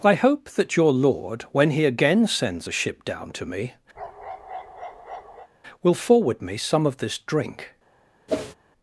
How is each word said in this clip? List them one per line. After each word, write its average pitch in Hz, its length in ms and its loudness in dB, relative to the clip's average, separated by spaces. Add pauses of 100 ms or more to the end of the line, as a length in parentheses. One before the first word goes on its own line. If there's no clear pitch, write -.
I 202 120 6
hope 285 340 2
that - 260 -2
your 160 160 6
lord, 127 600 0
when 143 180 4
he 151 160 0
again 147 400 4
sends 90 420 -4
a 90 60 -8
ship - 320 -6
down 82 280 -8
to - 120 -10
me, 98 300 -8 (2000)
will 175 120 4
forward 202 480 2
me 95 160 -8
some 156 280 0
of 135 120 -2
this 113 180 -6
drink." - 580 -8 (1080)